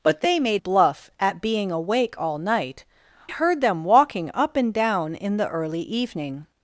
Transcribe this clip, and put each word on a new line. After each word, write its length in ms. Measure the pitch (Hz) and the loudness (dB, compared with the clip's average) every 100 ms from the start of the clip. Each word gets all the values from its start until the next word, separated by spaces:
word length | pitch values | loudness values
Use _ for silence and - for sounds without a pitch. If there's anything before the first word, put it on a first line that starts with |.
But 180 | 311 156 | 0 2
they 180 | 349 349 | 0 2
made 220 | 247 202 | 0 -2
bluff 540 | - 190 165 139 - _ | 0 4 4 2 -18 _
at 220 | 196 170 | -2 -2
being 300 | 220 220 196 | -4 -2 -2
awake 440 | 165 170 240 233 - | -4 -2 -2 -2 -4
all 200 | 165 151 | -6 -4
night, 460 | 180 226 131 - - _ _ _ - | -2 -2 -2 -12 -20 _ _ _ -16
heard 340 | - 330 330 | -2 0 2
them 240 | 254 165 | 0 0
walking 460 | 165 240 285 196 165 | 6 6 6 -2 -4
up 220 | - 311 277 | -2 0 0
and 160 | 240 | 0
down 400 | 214 220 196 156 165 | 0 0 0 -2 -4
in 200 | 202 208 | -4 -2
the 120 | 208 | -2
early 340 | 165 160 165 | -2 -4 -4
evening. 640 | - 226 247 170 143 135 156 _ | -4 -4 -4 -6 -8 -10 -14 _